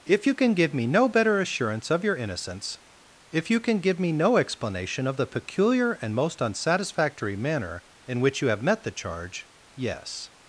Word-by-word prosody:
"If 210 - +3
you 275 - +5
can 250 -3 +4
give 165 -5 +3
me 120 -4 -1
no 255 - +5
better 220 -3 +4
assurance 120 - -2
of 170 +6 +1
your 200 - +2
innocence 95 - -6 0.5
if 160 0 -2
you 230 0 +4
can 230 -2 +1
give 190 0 +1
me 175 -3 0
no 160 +10 +4
explanation 105 +5 -2
of 135 0 -3
the - - 0
peculiar 240 +4 +1
and 110 - -6
most 160 +6 -1
unsatisfactory 145 - -1
manner 100 - -4 0.2
in 125 -1 -4
which 135 +1 +2
you - - +2
have 105 -1 0
met 215 - +1
the - - -5
charge - - -9 0.2
yes. - - -7
160 Hz, 190 wpm, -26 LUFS, -, 0.5 s, you